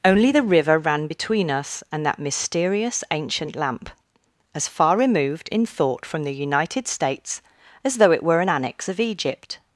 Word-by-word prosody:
Only 205 +8 +6
the 295 +1 +4
river 160 - +5
ran 155 -1 -1
between 175 +2 -1
us 140 +1 -4
and 155 0 -5
that 145 - 0
mysterious, 180 +10 -1
ancient - - -3
lamp, - - -4 0.7
as - - -1
far - - +3
removed 160 - +1
in 225 +2 +2
thought 135 - -2
from 160 -3 -5
the 140 -1 -5
United 145 - -1
States - - -3 0.4
as 270 -2 -1
though 205 -5 +7
it 160 - +3
were 165 +1 +3
an 185 - 0
annex 130 +6 -2
of 190 +3 -4
Egypt. 220 -6 -3
165 Hz, 170 wpm, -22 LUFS, 150-215 Hz, 0.7 s, though